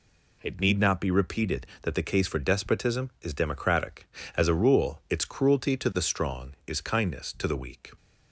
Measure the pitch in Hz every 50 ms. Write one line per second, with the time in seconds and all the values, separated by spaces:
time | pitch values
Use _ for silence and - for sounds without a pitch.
0 | _ _ _ _ _ _ _ _ - - - 92 95 98 101 101 104 101 95 87
1 | - 95 90 95 92 - - 113 113 95 76 65 - - - - - - 71 85
2 | 80 - - 98 92 - - 76 67 76 98 101 - - 117 98 - 120 117 127
3 | 131 127 _ _ - 85 73 - 82 76 76 - - 92 85 80 - - - -
4 | - _ _ - - - - - 85 85 82 85 104 131 139 101 69 67 76 -
5 | _ _ - - - - - - 139 139 143 135 - 143 135 127 - 120 95 92
6 | - - - - 82 69 65 65 65 67 69 _ _ - 76 - - - - 113
7 | 110 90 71 - - - - - - 82 73 65 64 62 - _ - - - _
8 | _ _ _ _ _ _